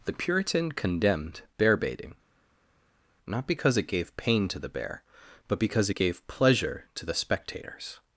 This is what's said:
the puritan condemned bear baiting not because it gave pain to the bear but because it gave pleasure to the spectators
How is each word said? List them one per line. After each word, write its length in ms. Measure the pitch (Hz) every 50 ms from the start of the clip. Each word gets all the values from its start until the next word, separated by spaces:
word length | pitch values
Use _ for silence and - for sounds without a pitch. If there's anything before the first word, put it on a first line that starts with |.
| _
the 80 | - -
puritan 580 | - - - 180 185 190 - - 170 170 160
condemned 680 | 147 - - 92 87 85 101 101 95 78 76 78 - - - _ _ -
bear 180 | 107 110 107
baiting 380 | 87 - 67 62 - - - - _ _ _ _ _ _ _ _ _ _ _ _ _ _ _ _ _ _ _ _ _ _
not 200 | - 104 120 139
because 300 | - 160 - - 139 123
it 140 | 113 - -
gave 260 | - 87 85 - _
pain 320 | - - 120 117 107 98 90
to 100 | - -
the 100 | - -
bear 340 | - 64 55 50 50 - _ _ _ - - - - - _
but 120 | - 104 87
because 320 | 110 104 - 113 104
it 80 | 98 98
gave 320 | - 95 90 85 - _
pleasure 580 | - - - 135 131 131 104 - 73 - - - _ _
to 100 | - 82
the 80 | 80 -
spectators 840 | - - _ 101 - _ - - - - - - - - - - - _ _ _